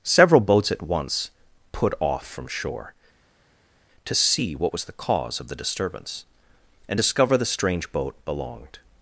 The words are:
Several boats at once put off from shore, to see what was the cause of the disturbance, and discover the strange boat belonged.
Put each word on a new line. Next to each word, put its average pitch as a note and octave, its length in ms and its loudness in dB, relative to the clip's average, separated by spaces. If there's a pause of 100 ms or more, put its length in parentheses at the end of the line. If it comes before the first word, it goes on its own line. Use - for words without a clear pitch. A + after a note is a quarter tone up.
Several E3 380 8
boats G2+ 300 4
at - 100 -4
once D#2 480 -4 (420)
put - 280 0
off C#2 260 -2
from B1+ 220 -12
shore, - 480 -8 (1080)
to - 100 -4
see - 400 0
what D#2+ 160 0
was - 140 -6
the - 80 -16
cause B1+ 480 -2
of B1+ 80 -14
the C#2 60 -8
disturbance, - 720 -8 (640)
and G2 100 -2
discover B2+ 400 2
the A#2+ 100 0
strange F2+ 460 -2
boat C2+ 320 -4
belonged. B1+ 540 -8 (240)